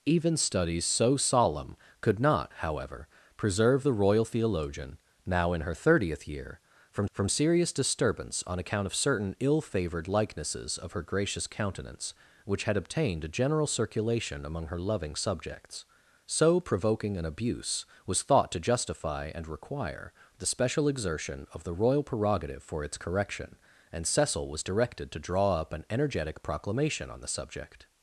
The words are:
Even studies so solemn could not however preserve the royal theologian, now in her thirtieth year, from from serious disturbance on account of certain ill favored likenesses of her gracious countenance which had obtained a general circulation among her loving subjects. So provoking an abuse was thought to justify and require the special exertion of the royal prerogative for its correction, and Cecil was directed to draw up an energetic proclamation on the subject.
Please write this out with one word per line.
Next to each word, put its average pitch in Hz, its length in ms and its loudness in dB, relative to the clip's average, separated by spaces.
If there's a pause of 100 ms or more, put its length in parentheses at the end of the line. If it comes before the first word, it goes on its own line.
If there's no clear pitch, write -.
Even 165 280 4
studies 85 480 0
so 120 320 4
solemn 92 640 2 (240)
could 107 180 2
not 120 380 2
however 69 500 -6 (300)
preserve 113 480 4
the 139 80 4
royal 104 320 6
theologian, 87 760 -2 (280)
now 87 260 2
in 82 100 0
her 82 120 -4
thirtieth 110 520 2
year, 69 360 -10 (280)
from 101 200 -2
from 101 200 0
serious 170 420 4
disturbance - 720 -2
on 90 140 -2
account 101 260 -2
of 92 80 -4
certain 104 460 0
ill 147 220 2
favored 85 480 -2
likenesses 87 680 -2
of 92 140 -10
her 87 100 -4
gracious 95 460 -2
countenance 85 680 -6 (300)
which 98 220 -2
had 107 100 2
obtained 95 480 0
a 80 60 -6
general 147 360 2
circulation 110 800 -2
among 80 220 -6
her 85 120 -4
loving 90 360 -2
subjects. - 680 -6 (400)
So 170 340 4
provoking 107 560 0
an 82 100 -2
abuse 80 600 -4 (200)
was 95 160 0
thought - 300 4
to 90 80 -2
justify 80 720 -2
and 80 140 -8
require 78 640 -8 (280)
the 92 60 -8
special 147 440 2
exertion 80 640 -4
of 85 100 -10
the 87 100 -4
royal 127 300 4
prerogative 92 580 0
for 76 220 -6
its 73 140 -8
correction, - 580 -4 (340)
and 85 160 -6
Cecil 78 440 0
was 76 140 -8
directed 101 500 -2
to 82 60 -8
draw 90 420 2
up 78 100 -8
an 78 180 -8
energetic 107 540 -2
proclamation 104 680 -4
on 60 120 -12
the 58 60 -12
subject. - 600 -10 (160)